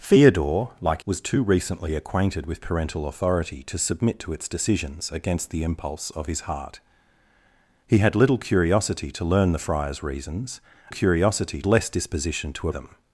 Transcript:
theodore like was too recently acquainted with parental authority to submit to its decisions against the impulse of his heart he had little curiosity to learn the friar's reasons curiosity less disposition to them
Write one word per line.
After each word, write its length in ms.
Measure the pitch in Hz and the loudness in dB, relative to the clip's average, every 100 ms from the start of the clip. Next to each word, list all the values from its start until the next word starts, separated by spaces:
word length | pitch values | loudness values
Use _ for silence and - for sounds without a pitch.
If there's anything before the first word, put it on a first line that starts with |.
theodore 680 | - 139 143 90 73 82 123 _ | 6 8 10 8 0 -2 -4 _
like 240 | 82 78 - | -2 -2 -2
was 120 | 90 | -6
too 240 | - 147 | -2 -2
recently 520 | 104 92 - 98 85 | 4 2 2 -6 -4
acquainted 500 | 78 - 95 95 82 | -6 -4 -2 0 -2
with 160 | 80 80 | -8 -10
parental 460 | - 85 80 82 73 | -4 -2 -2 -4 -8
authority 560 | - 90 90 80 67 | -2 0 0 -2 -10
to 160 | - 87 | -10 -6
submit 400 | - 82 117 - | -4 0 -2 -2
to 120 | - | -8
its 140 | 76 - | -10 -8
decisions 640 | 85 - 98 76 76 - | -4 -2 -2 -2 -10 -10
against 380 | 80 98 87 - | -6 -4 -4 -4
the 140 | 80 | -4
impulse 480 | 80 82 76 76 - | -4 -4 -8 -8 -10
of 160 | 80 78 | -8 -6
his 140 | 80 | -6
heart 380 | - 76 69 - _ _ _ _ _ _ _ _ _ _ _ | -6 -8 -10 -16 _ _ _ _ _ _ _ _ _ _ _
he 120 | 107 | 4
had 160 | 104 | 4
little 220 | 107 131 127 | 4 4 4
curiosity 720 | - 98 85 101 - 87 73 | 2 2 4 2 0 -6 -8
to 120 | - | -6
learn 280 | 85 95 95 | 2 4 4
the 60 | 80 | 2
friar's 440 | - 76 73 71 | -2 -2 -2 -6
reasons 580 | 73 69 76 85 127 - _ _ - | -8 -8 -8 -8 -8 -14 _ _ -18
curiosity 760 | - 98 85 98 - 98 73 | 0 2 4 4 2 -4 -2
less 240 | 95 110 - | 2 2 2
disposition 640 | 92 - 76 80 - 76 | -6 -4 -4 -4 -4 -8
to 160 | - 80 | -4 -6
them 220 | 71 64 _ _ | -6 -12 _ _